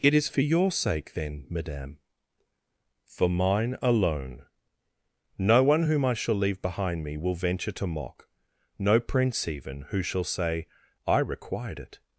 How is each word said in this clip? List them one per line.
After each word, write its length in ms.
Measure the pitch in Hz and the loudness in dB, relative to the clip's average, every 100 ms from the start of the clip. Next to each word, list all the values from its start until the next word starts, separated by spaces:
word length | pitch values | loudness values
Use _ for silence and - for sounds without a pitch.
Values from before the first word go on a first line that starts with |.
"It 140 | 143 | 4
is 140 | 151 - | 2 2
for 120 | - | 0
your 300 | 151 165 190 | 2 2 2
sake, 420 | - 107 80 - | 0 -2 -2 -4
then, 320 | - 76 73 69 | -6 -6 -6 -6
madame?" 520 | 85 76 71 67 73 _ _ _ _ _ _ _ _ _ _ | -6 -4 -6 -8 -12 _ _ _ _ _ _ _ _ _ _
"For 240 | _ - 90 | _ 0 0
mine 480 | 87 92 101 120 127 | 2 2 2 0 0
alone." 640 | 127 117 90 73 65 64 - _ _ _ _ _ _ _ _ - | 2 4 2 0 -6 -12 -18 _ _ _ _ _ _ _ _ -2
"No 260 | 98 120 | 4 6
one 200 | 131 156 | 6 4
whom 240 | 156 151 131 | 2 2 0
I 80 | |
shall 220 | 117 - 104 | 0 0 0
leave 260 | 98 95 | 0 0
behind 420 | 92 92 92 85 | -4 -2 -2 -2
me 140 | 76 76 | -4 -2
will 180 | 87 87 | -2 0
venture 360 | 90 92 - | 0 0 -4
to 140 | - 95 | -4 -4
mock, 440 | 78 65 - _ _ _ _ _ - | -2 -6 -12 _ _ _ _ _ -2
no 200 | 98 117 | 4 4
prince 480 | 120 131 131 - - | 4 0 0 -2 -6
even 360 | 73 71 69 69 | -8 -8 -10 -4
who 120 | 98 | -2
shall 220 | 92 92 | -2 -4
say, 440 | 87 - 85 82 - _ _ _ - | -4 -2 -2 -2 -6 _ _ _ 0
'I 140 | 107 | 0
required 600 | 120 71 - 101 120 73 | 0 -6 -6 -8 -6 -10
it. 200 | 67 - _ | -12 -18 _